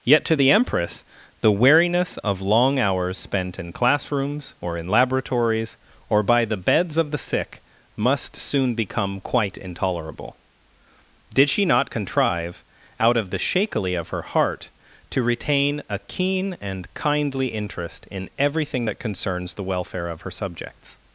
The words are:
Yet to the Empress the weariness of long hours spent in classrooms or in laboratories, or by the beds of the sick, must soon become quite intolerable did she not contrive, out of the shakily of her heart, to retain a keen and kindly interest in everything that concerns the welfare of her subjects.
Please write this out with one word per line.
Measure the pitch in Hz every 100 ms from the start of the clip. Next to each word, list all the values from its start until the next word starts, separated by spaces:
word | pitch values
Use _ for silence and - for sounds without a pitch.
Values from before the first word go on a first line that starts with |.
Yet | - 151
to | -
the | 151 135
Empress | 190 254 95 87 - - - - _
the | 110
weariness | 101 127 156 175 175 180 -
of | 104 95
long | 98 110 131 139
hours | 104 92 90 92
spent | - 98 92 85
in | 87
classrooms | - 120 139 - 143 139 147 - -
or | 87 85
in | 85
laboratories, | 107 127 131 - 123 117 113 110 - _ - -
or | 107
by | 101 120
the | 110 104
beds | 90 147 180 151
of | 151
the | 143
sick, | - 104 98 - _ _ _ -
must | 113 139 - -
soon | - 139 131
become | 113 107 - 98 98
quite | - 123 104 -
intolerable | 92 85 95 87 80 - - - _ _ _ _ _ _ _ _ _
did | 113 139
she | -
not | 190 127 135
contrive, | - 98 - 123 87 85 - _ _ - -
out | 113 117
of | 95
the | -
shakily | - 175 214 113 95
of | 87 85
her | 90
heart, | - 160 120 78 - _ - - -
to | 135
retain | 120 120 - 143 143 147 -
a | 101
keen | - - 185 190 190 180
and | 101 95 87
kindly | - 147 147 147 131 131
interest | 107 104 - 85 - -
in | 98 95 -
everything | 143 156 151 127
that | 113 -
concerns | 110 101 101 90 90
the | -
welfare | 92 92 87 90 87
of | 80
her | 92
subjects. | - 98 85 - - - - _